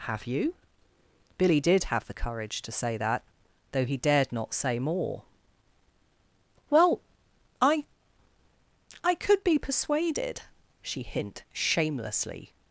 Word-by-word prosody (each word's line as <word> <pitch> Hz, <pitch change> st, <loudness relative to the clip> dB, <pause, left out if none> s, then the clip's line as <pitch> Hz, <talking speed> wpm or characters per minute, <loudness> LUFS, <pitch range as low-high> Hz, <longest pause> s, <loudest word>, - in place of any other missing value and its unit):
Have 110 Hz, -2 st, -5 dB
you?" 140 Hz, -, -1 dB, 0.8 s
Billy 175 Hz, -5 st, +5 dB
did 175 Hz, +5 st, +4 dB
have 115 Hz, -2 st, -2 dB
the -, -, -11 dB
courage 115 Hz, -2 st, -6 dB
to 115 Hz, -, -10 dB
say 115 Hz, -1 st, -2 dB
that, 110 Hz, +1 st, 0 dB, 0.5 s
though 130 Hz, -2 st, +1 dB
he 135 Hz, +1 st, -2 dB
dared 145 Hz, 0 st, +3 dB
not 115 Hz, -2 st, -4 dB
say 125 Hz, -4 st, 0 dB
more. 160 Hz, +8 st, -3 dB, 1.5 s
"Well, 335 Hz, +4 st, +6 dB, 0.6 s
I 295 Hz, +3 st, +4 dB, 1.2 s
I 355 Hz, +1 st, +4 dB
could 400 Hz, +3 st, +3 dB
be 330 Hz, -4 st, +5 dB
persuaded," 310 Hz, -, -1 dB, 0.4 s
she -, -, -5 dB
hint -, -, -7 dB
shamelessly. 140 Hz, -, -1 dB
150 Hz, 120 wpm, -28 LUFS, -, 1.5 s, Well